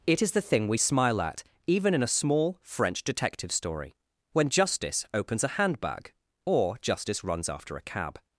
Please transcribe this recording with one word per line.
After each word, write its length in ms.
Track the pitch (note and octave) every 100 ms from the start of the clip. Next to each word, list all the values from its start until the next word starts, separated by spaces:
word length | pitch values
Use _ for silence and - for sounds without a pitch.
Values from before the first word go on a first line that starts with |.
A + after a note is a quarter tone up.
| -
It 140 | D#3+
is 100 | G#3+
the 100 | G#3
thing 260 | - A#2 G#2+
we 100 |
smile 460 | A2+ - C#3 B2+ G#2+
at 220 | D#2+ - - _ -
even 260 | F#3+ G3+
in 80 | D#3+
a 60 | A#2+
small 500 | - D3 D3+ E3 F#3
French 420 | - - G2 F2+
detective 480 | - C3 B2 - F2
story; 420 | - F2 D#2 C#2+ _ _ _ _
when 160 | D#3+ D3
Justice 560 | F3+ F#3+ - D2+ - -
opens 300 | A2 F#2+ A2+
a 120 | C3+ -
handbag 540 | - D#3 D#2+ - - _ _ _
or 320 | - D#3+ F2+ G2+
Justice 420 | - F#2+ - G#2
runs 260 | F#2 E2+ E2
after 260 | D2 - C#2+
a 40 |
cab. 380 | - G2+ D#2+ - _